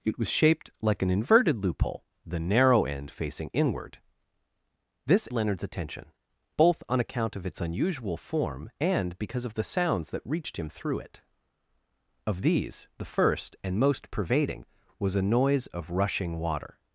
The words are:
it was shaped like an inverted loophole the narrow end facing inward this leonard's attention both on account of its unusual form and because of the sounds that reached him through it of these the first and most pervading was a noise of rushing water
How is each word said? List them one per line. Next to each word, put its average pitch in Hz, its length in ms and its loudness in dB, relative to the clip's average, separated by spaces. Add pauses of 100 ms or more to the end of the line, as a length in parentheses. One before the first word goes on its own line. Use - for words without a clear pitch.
it 110 140 -2
was 113 120 0
shaped - 420 2 (100)
like 107 200 2
an 92 100 2
inverted 127 520 4
loophole - 420 0 (200)
the 82 140 -4
narrow 107 460 4
end 71 260 -6
facing 76 420 -6
inward 123 460 -2 (1040)
this - 280 2
leonard's 107 320 0
attention - 420 -8 (500)
both 165 320 4
on 127 120 2
account 113 340 -2
of 92 120 -6
its - 140 -6
unusual 104 560 -2
form 73 640 -4
and 127 400 -2
because 120 260 -6
of 110 100 -8
the 110 100 -2
sounds 139 460 -2
that 85 140 -6
reached 156 320 -6
him 80 120 -4
through 139 320 -4
it - 220 -18 (1040)
of 95 160 0
these 117 440 2 (120)
the - 60 -6
first - 600 0
and 95 140 0
most 139 320 0
pervading 92 540 -2 (360)
was 98 160 2
a 95 60 4
noise 127 460 2
of 85 220 -8
rushing 87 480 -2
water 80 420 -4 (140)